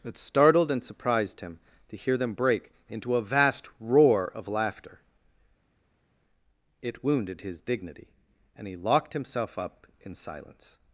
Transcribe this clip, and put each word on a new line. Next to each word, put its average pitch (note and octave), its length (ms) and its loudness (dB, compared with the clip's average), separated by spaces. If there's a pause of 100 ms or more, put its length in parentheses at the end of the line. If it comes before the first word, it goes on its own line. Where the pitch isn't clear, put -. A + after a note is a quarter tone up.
It A#2+ 140 -12
startled D#3 540 4
and B2+ 120 -2
surprised A2 580 -2
him E2+ 180 -14 (300)
to G#2 80 -12
hear C3 200 0
them A#2+ 160 -2
break A#2+ 400 0 (160)
into A2+ 280 -4
a A#2 60 0
vast C3+ 460 0 (120)
roar A2+ 540 4
of G#2 140 -12
laughter. G#2+ 540 -4 (1800)
It - 240 -10
wounded A2 380 -2
his F2+ 180 -10
dignity, F#2 540 -8 (420)
and G#2+ 120 -12
he F#2 80 -10
locked A2+ 380 0
himself B2 440 -6
up - 300 -10 (140)
in F#2 120 -14
silence. - 680 -16 (140)